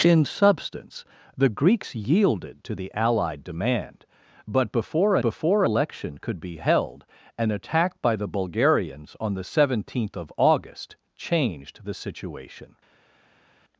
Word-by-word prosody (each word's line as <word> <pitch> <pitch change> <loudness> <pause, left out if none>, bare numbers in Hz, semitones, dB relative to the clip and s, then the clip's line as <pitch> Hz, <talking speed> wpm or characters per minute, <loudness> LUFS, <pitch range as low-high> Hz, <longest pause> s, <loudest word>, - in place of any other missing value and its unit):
In 165 -3 +7
substance, 200 +6 +1 0.3
the 135 0 +5
Greeks 180 - +2
yielded 125 - +1
to - - -6
the 95 +1 -8
Allied 105 -10 0
demand, 105 +8 -3 0.4
but 125 +4 +1
before 170 - +2
a - - +3
before 195 +5 +2
election 105 - -1
could 110 -7 -6
be 85 0 -9
held 75 - 0 0.3
an 115 -1 +1
attack 160 - 0
by 115 -2 +3
the 105 -1 -4
Bulgarians 85 -6 0
on 110 -2 -2
the 95 -1 -5
seventeenth 125 - 0
of - - -8
August - - +1 0.2
changed 115 - -2
the - - -6
situation. - - -11
115 Hz, 130 wpm, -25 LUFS, 95-160 Hz, 0.4 s, In